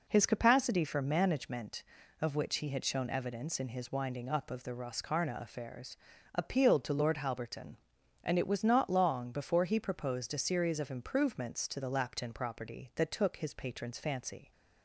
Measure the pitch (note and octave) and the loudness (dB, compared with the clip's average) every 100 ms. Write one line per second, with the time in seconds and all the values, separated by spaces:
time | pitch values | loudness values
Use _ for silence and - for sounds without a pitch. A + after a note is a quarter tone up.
0 | _ G#3 - G#3 A3+ C4 - F#3 D3+ C#3+ | _ 4 4 4 6 6 4 0 0 0
1 | C3+ D#3 F#3+ D3+ - B2 G#2+ - - - | 0 2 4 2 -2 -6 -6 -12 -14 -20
2 | - _ D#3 C#3+ - - D3+ C3+ - C3+ | -20 _ -2 0 -2 -2 -2 -2 -2 -2
3 | B2+ C3 B2 A#2+ D3 - C3 B2+ B2 C3+ | -2 -2 -2 -4 -6 -4 -4 -4 -4 -2
4 | C3+ B2 A#2+ D3 - B2+ - B2 A#2+ - | -2 -4 -2 -2 -2 -8 -6 -6 -6 -8
5 | - D#3+ D#3+ A#2 A#2 - A#2 - B2+ - | -2 0 0 -2 -8 -8 -10 -10 -14 -16
6 | - - - - - B3+ C4+ D#3 - C#3+ | -20 -20 -4 -4 0 4 6 6 2 2
7 | D3+ C#3+ C#3 B2+ A#2+ - - - _ _ | 2 2 -2 -4 -6 -10 -12 -16 _ _
8 | _ _ - F3 - G3+ A3 B3 - F#3 | _ _ 0 2 2 2 4 4 4 4
9 | F3+ B2+ B2 C3+ - E3+ F3 G#3+ - F3 | 4 2 -4 -6 2 2 4 0 0 -2
10 | C#3 B2+ B2 C3 - F3+ E3+ D3+ D3 B2+ | -2 -2 -4 -4 -2 0 2 0 -2 -6
11 | - C4+ C#4+ - A#2+ - - - C3 C3+ | -2 2 2 0 -6 -4 -6 -4 -2 0
12 | B2 - A#2+ A2+ A#2+ - A2+ A#2 B2+ - | -2 -4 -8 -4 -6 -6 -10 -10 -8 0
13 | D#3+ - G3 - D3+ - C3 - B2 - | 0 2 0 0 -6 -4 -8 -6 -8 -6
14 | D#3 C3 - - - _ _ _ | -4 -4 -6 -12 -18 _ _ _